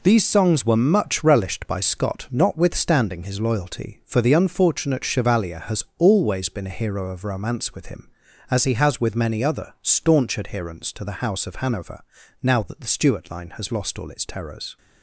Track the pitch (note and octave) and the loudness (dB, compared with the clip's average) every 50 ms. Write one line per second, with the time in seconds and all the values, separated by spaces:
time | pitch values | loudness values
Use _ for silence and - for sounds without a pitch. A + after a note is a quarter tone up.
0 | - F3 A3 A3+ - - - G#3 F#3+ F3+ E3 C#3 - A2+ A2+ A2+ A#2+ C#3+ F3 G#3 | 6 6 6 6 4 4 4 4 6 6 4 4 4 2 2 4 4 4 2 2
1 | - - - - - D#3 D3 A#2+ F#2 F2+ - - - - F2 F2+ - - - - | 0 -2 -6 0 4 4 4 4 2 -2 -6 -10 -6 -6 -4 -2 0 0 0 0
2 | D3 B2 - - - - B2+ B2 E3+ G#3 - D3+ E3+ F3 - - - - E3 C#3 | -2 -4 -4 -8 -10 -6 0 2 2 2 2 2 0 2 2 0 2 2 2 2
3 | A#2 F#2 F2+ E2+ E2+ G2 G2 G2 A2 A2+ A#2 G2+ F2 F2+ - - - - - _ | 2 0 -2 -8 -8 -8 -6 -4 -2 0 0 -2 -4 -6 -10 -10 -10 -12 -12 _
4 | _ _ - B2 G#2+ A#2+ C#3+ E3 F#3+ F3 - - F#3 E3+ D#3 - - C#3+ C3+ B2+ | _ _ 0 2 4 6 4 4 4 0 2 2 2 2 2 0 -4 -4 -4 -4
5 | - - - C3+ A2 A#2+ A#2+ A#2 G2+ F2 E2 E2 - - A2+ - - _ _ _ | -4 -4 -2 0 2 2 2 2 0 -4 -8 -10 -6 -4 -4 -4 -4 _ _ _
6 | E3+ F#3+ A3 G#3 D#3 G#2+ G2 F#2+ F#2+ - _ G2+ F#2+ F#2+ F#2+ - A#2 G#2+ G2 G2+ | 4 6 6 6 4 2 0 -2 -4 -4 _ -6 -8 -8 -4 -4 -4 -2 -2 -4
7 | F#2 F#2 F#2 F2+ F#2+ G#2 G2 F#2+ G2+ A2+ B2 A2 - - - - - - - - | -4 -4 -6 -6 -6 -6 -6 -4 -4 -4 -2 -2 -2 -4 -4 -6 -12 -12 -12 -12
8 | - - _ _ _ _ _ _ - - B2+ B2 - C#3 A#2+ G#2 D3 D3 C#3+ - | -16 -20 _ _ _ _ _ _ -4 0 2 2 2 2 2 2 2 0 2 2
9 | A#2 A2+ G2 A#2 A#2 A2+ A2 G#2+ B2 D3+ D3 A2 F2 - - _ - - - - | -2 -2 0 0 -2 0 0 -2 -2 -2 -2 -4 -10 -12 -16 _ -4 -2 -2 0
10 | - D#3+ D#3+ D3+ B2 G#2+ - A2+ F#2+ - - G2+ F2 E2+ E2 E2+ - - - - | 4 4 4 4 4 0 -4 -6 -6 -6 -8 -8 -8 -8 -10 -6 -6 -6 -6 -6
11 | G2 G2 F#2+ - C3+ A2+ F#2+ - - - - - C3+ C3 A#2 F#2+ E2 - - - | -8 -8 -6 -4 -4 -4 -2 -2 -4 -4 -4 -6 -4 -4 -4 -4 -6 -10 -14 -18
12 | - _ _ - - _ _ _ - B2+ B2+ A#2 G#2 - - _ C3 - - - | -18 _ _ -20 -20 _ _ _ 0 0 0 0 0 -4 -10 _ -2 -2 -2 2
13 | - C#3+ A2 F2 - - F2+ F2 F2 E2+ - - G#2+ - A#2+ G#2 F#2+ - - - | 2 2 2 0 -6 -12 -12 -12 -12 -12 -8 -8 -6 -4 -4 -2 -2 -4 -4 -4
14 | E2+ D#2+ - - - - - G2 E2+ D2+ C#2 - - - - _ _ _ _ _ | -10 -12 -6 -8 -6 -6 -6 -8 -10 -10 -12 -12 -14 -14 -14 _ _ _ _ _